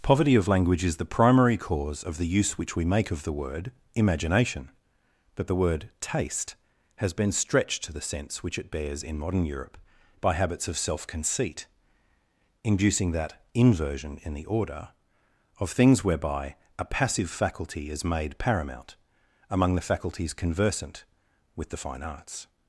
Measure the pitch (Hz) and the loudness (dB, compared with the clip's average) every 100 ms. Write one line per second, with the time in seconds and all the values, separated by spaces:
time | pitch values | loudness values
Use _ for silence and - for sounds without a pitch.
0 | - 135 151 123 92 95 90 87 90 80 | 4 4 6 6 6 4 4 4 2 -2
1 | 87 - 117 127 123 113 - 76 76 73 | -4 4 6 8 6 2 -2 -4 -4 -6
2 | - 80 85 98 101 - 87 - 82 101 | -8 -4 2 2 2 -2 -4 -2 2 2
3 | 107 82 - 71 67 76 98 _ _ - | 0 -4 -4 -6 -6 -8 -10 _ _ 2
4 | 107 80 80 98 123 - 65 _ _ _ | 2 2 2 2 2 -4 -14 _ _ _
5 | _ _ _ - 90 90 87 80 104 _ | _ _ _ -8 -2 2 2 0 -4 _
6 | - 160 - - - - _ _ _ - | -6 -4 -4 -6 -8 -14 _ _ _ -6
7 | 98 87 101 98 - 143 - - - 76 | -4 0 0 0 0 0 0 -6 -8 -10
8 | - 76 71 - 87 - - 80 73 73 | -8 -8 -8 -8 -6 -8 -8 -6 -4 -6
9 | 80 78 78 95 80 69 64 - - _ | -8 -6 -2 0 0 -4 -10 -16 -20 _
10 | _ _ 95 85 90 87 - 82 - 80 | _ _ 0 2 -2 -2 -6 -4 -4 -4
11 | - 80 78 - 107 - - _ _ _ | -6 -6 -4 -2 -4 -6 -18 _ _ _
12 | _ _ _ _ _ _ 113 98 101 - | _ _ _ _ _ _ 0 4 4 4
13 | 92 82 78 - _ 117 123 90 73 69 | 0 0 -4 -10 _ 4 6 6 0 -4
14 | 76 73 82 73 76 113 90 71 - _ | -8 -10 -10 -10 -4 -4 -4 -8 -14 _
15 | _ _ _ _ _ _ 95 - 127 131 | _ _ _ _ _ _ -4 6 6 8
16 | 98 78 73 71 69 - _ - - - | 4 0 -2 -4 -6 -12 _ -10 -6 -2
17 | 135 - 90 - 95 - 82 82 73 76 | 0 0 -4 -2 -2 -2 -10 -8 -8 -4
18 | 87 82 76 - - 101 71 64 - - | -2 -2 -4 -4 -2 0 -2 -10 -16 -20
19 | _ _ _ _ _ 95 90 90 - 95 | _ _ _ _ _ 2 4 2 0 -2
20 | 87 - 82 - 87 82 104 - 71 - | -2 -6 -6 -2 -2 2 0 0 -10 -16
21 | - _ _ _ _ - 76 82 73 65 | -20 _ _ _ _ -12 -8 -8 -10 -10
22 | 78 73 - - - _ | -10 -12 -14 -16 -16 _